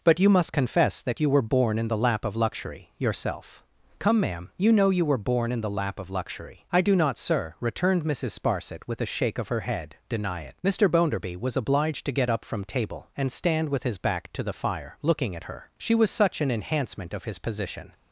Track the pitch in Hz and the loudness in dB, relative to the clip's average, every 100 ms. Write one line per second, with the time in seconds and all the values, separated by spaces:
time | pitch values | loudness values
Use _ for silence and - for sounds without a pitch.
0 | - 156 196 190 165 - 127 175 127 - | 4 6 6 6 4 0 2 4 2 2
1 | - 117 147 139 113 127 120 110 113 107 | -4 0 4 2 4 2 4 2 0 2
2 | 120 110 107 110 110 - - 76 - _ | 2 2 -2 0 -2 -2 -10 -10 -16 _
3 | 123 101 107 76 - - _ _ _ _ | -2 0 -4 -6 -12 -20 _ _ _ _
4 | 202 226 135 85 87 - 208 220 196 180 | 2 2 0 -4 -10 0 4 4 4 2
5 | 156 131 101 123 117 120 107 101 98 - | 2 0 2 0 0 -2 -2 -2 -4 -6
6 | 92 95 - - 85 - _ 180 185 185 | -6 -6 -6 -10 -12 -16 _ 2 4 4
7 | 151 120 - 151 82 - 117 - 185 185 | 2 0 0 0 -2 -4 -4 0 0 0
8 | 151 143 120 - 131 92 - 85 - 117 | 0 -2 -2 0 0 -2 -4 -10 -8 -4
9 | 117 - 120 113 110 117 123 101 76 - | -4 0 -2 -2 -4 -4 -2 -4 -6 -16
10 | _ 110 104 87 71 - 190 - 190 165 | _ -4 -2 -6 -10 -4 -2 2 4 4
11 | 165 101 92 87 123 131 113 139 156 147 | 2 0 -4 -4 -2 -2 2 2 0 -4
12 | - 123 120 113 - 107 98 131 110 82 | -4 0 0 0 -2 -6 -2 -2 -2 -6
13 | - - 135 - 170 160 156 139 127 104 | -10 -4 -2 0 0 0 0 -2 -2 -2
14 | 113 90 - - 104 - 117 87 73 - | -2 -2 -4 -6 -6 -2 -2 -2 -8 -4
15 | 147 165 117 85 - 67 - _ - 226 | -2 0 -2 -4 -10 -14 -16 _ 0 2
16 | 214 - 202 - 139 117 - 156 127 - | 4 4 2 2 0 -2 -2 -2 -2 -6
17 | 90 98 - 98 120 104 95 - 80 _ | -6 -6 -6 -6 -6 -4 -4 -6 -12 _
18 | _ | _